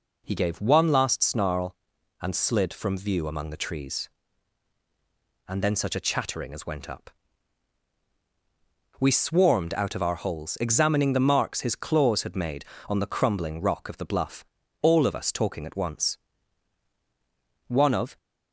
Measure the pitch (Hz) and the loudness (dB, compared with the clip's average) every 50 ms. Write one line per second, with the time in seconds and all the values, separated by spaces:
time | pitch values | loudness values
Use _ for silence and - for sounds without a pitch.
0 | _ _ _ _ _ - 104 - 95 87 85 - 104 113 143 160 165 165 147 131 | _ _ _ _ _ -6 -2 0 0 -2 -2 -2 2 4 4 6 6 4 4 4
1 | 131 127 - - - - - 117 101 92 90 90 90 90 - _ _ _ _ _ | 2 2 0 -2 -2 -2 0 0 0 2 2 0 -2 -4 -8 _ _ _ _ _
2 | _ _ _ _ 90 95 92 - - - 117 107 95 85 - - - 101 98 95 | _ _ _ _ -6 -4 -4 -2 -2 0 2 2 2 0 -2 -4 -2 -2 -2 -2
3 | 98 104 98 90 76 76 76 76 76 78 76 - - - 87 76 69 67 - - | -2 0 0 0 0 -2 -4 -4 -6 -6 -6 -8 -6 -6 -6 -8 -8 -8 -8 -8
4 | - _ _ _ _ _ _ _ _ _ _ _ _ _ _ _ _ _ _ _ | -10 _ _ _ _ _ _ _ _ _ _ _ _ _ _ _ _ _ _ _
5 | _ _ _ _ _ _ _ _ _ - 95 98 95 104 107 - - 92 - 95 | _ _ _ _ _ _ _ _ _ -6 -4 0 0 0 0 0 -2 -4 -4 -4
6 | - - - 131 120 - - 82 71 65 73 76 - - 78 76 76 - 69 - | -4 -2 -4 -4 -4 -4 -8 -8 -8 -8 -10 -10 -8 -8 -8 -8 -8 -10 -12 -12
7 | _ - _ _ _ _ _ _ _ _ _ _ _ _ _ _ _ _ _ _ | _ -20 _ _ _ _ _ _ _ _ _ _ _ _ _ _ _ _ _ _
8 | _ _ _ _ _ _ _ _ _ _ _ _ _ _ _ _ _ _ _ - | _ _ _ _ _ _ _ _ _ _ _ _ _ _ _ _ _ _ _ 2
9 | 131 139 127 - - - 160 175 190 170 127 98 85 85 - 90 101 98 - 98 | 2 2 2 2 -2 2 4 4 6 6 6 4 2 -2 -2 -2 -2 -2 -2 -2
10 | 92 87 87 - - 98 85 78 76 - - - 127 117 113 139 156 156 156 143 | 0 0 -2 -2 -4 -4 -4 -4 -6 -10 -6 -4 -2 0 2 4 4 4 4 2
11 | 143 139 127 127 131 139 143 135 117 - - - - 120 - _ - - 156 156 | 2 2 2 4 4 4 4 4 2 0 -4 -4 -4 -4 -4 _ -4 0 2 4
12 | 143 123 110 - - - 90 98 87 80 73 71 - - - - - - 101 101 | 4 4 2 0 -4 -4 -4 -2 -4 -4 -4 -8 -12 -14 -20 -20 -6 -2 -2 -2
13 | 98 - - - - 117 101 92 85 78 78 82 87 101 87 - _ - - - | -2 -2 0 0 2 2 2 0 -2 -4 -4 -2 0 0 -2 -2 _ -14 -10 -10
14 | 87 - 101 92 80 - - - - _ _ _ _ _ _ _ - 165 165 165 | -6 -4 -2 -2 -2 -4 -8 -20 -20 _ _ _ _ _ _ _ 2 4 4 4
15 | 139 104 85 - - - - - 117 101 - - 76 76 - 95 92 82 76 - | 4 2 0 -2 -6 -6 -2 -2 -2 -2 -2 -6 -10 -8 -6 -4 -4 -4 -4 -4
16 | - - - _ _ _ _ _ _ _ _ _ _ _ _ _ _ _ _ _ | -4 -4 -4 _ _ _ _ _ _ _ _ _ _ _ _ _ _ _ _ _
17 | _ _ _ _ _ _ _ _ _ _ _ _ _ _ 123 127 147 143 120 95 | _ _ _ _ _ _ _ _ _ _ _ _ _ _ 2 4 4 4 4 2
18 | 110 131 - _ _ _ _ _ _ _ | 0 -4 -8 _ _ _ _ _ _ _